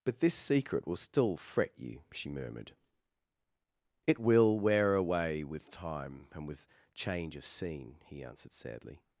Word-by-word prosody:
"But 125 -1 -2
this 165 +3 +5
secret 140 -1 +1
will 85 - -3
still - - +1
fret - - -2
you," - - -12
she - - -6
murmured. 70 -3 -10 1.3
"It 160 - +5
will 115 -1 +6
wear 105 -1 +5
away 85 -4 0
with 75 +1 -10
time 70 -5 -9
and 75 -1 -11
with 75 -1 -12 0.3
change 85 -4 -4
of 70 - -11
scene," 80 -7 -4
he 70 -1 -14
answered 60 - -13
sadly. - - -11
85 Hz, 150 wpm, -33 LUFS, 75-110 Hz, 1.3 s, will